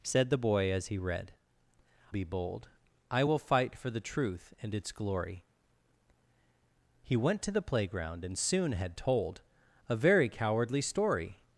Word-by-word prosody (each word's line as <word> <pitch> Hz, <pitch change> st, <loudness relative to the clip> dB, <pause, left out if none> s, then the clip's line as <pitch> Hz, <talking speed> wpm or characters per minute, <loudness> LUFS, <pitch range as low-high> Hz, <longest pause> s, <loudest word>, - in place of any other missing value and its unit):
Said 130 Hz, -1 st, +3 dB
the 145 Hz, -, +4 dB
boy 105 Hz, -6 st, +2 dB
as 95 Hz, -1 st, -1 dB
he 105 Hz, -, -4 dB
read, 90 Hz, -2 st, -4 dB, 0.8 s
"be 100 Hz, -, -3 dB
bold, 90 Hz, 0 st, -6 dB, 0.4 s
I 125 Hz, +3 st, +4 dB
will 150 Hz, +2 st, +4 dB
fight 125 Hz, -3 st, +2 dB
for 125 Hz, -, -6 dB
the 115 Hz, -, -3 dB
truth 105 Hz, -, -4 dB
and 110 Hz, -2 st, -7 dB
its 105 Hz, -, -4 dB
glory!" 95 Hz, -3 st, -5 dB, 1.6 s
He 125 Hz, -, +1 dB
went 155 Hz, -, +2 dB
to 205 Hz, -, -1 dB
the 215 Hz, 0 st, +2 dB
playground, 95 Hz, -, -3 dB
and 90 Hz, +1 st, -7 dB
soon 180 Hz, -, +2 dB
had 90 Hz, -4 st, -5 dB
told 130 Hz, +6 st, 0 dB, 0.5 s
A 120 Hz, -, +1 dB
very 170 Hz, -, +7 dB
cowardly 115 Hz, +6 st, 0 dB
story! 205 Hz, +9 st, 0 dB
110 Hz, 155 wpm, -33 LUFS, 95-135 Hz, 1.6 s, very